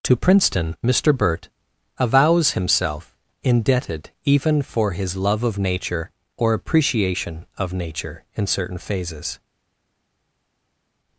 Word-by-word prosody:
To 125 - +5
Princeton, 115 - +3
Mister 125 +5 +3
Burt 85 -11 -1 0.5
avows 140 +6 +5
himself 85 -4 0 0.3
indebted 120 - +1 0.2
even 145 +1 +3
for 110 -6 -1
his 95 0 -4
love 100 +4 0
of 110 -4 -1
nature 90 -3 -2 0.3
or 115 -1 +2
appreciation 95 - 0
of 95 -3 -4
nature 80 -3 -6
in 105 -2 -2
certain 90 -2 -2
phases. 90 -6 -5
100 Hz, 105 wpm, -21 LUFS, 90-125 Hz, 0.5 s, To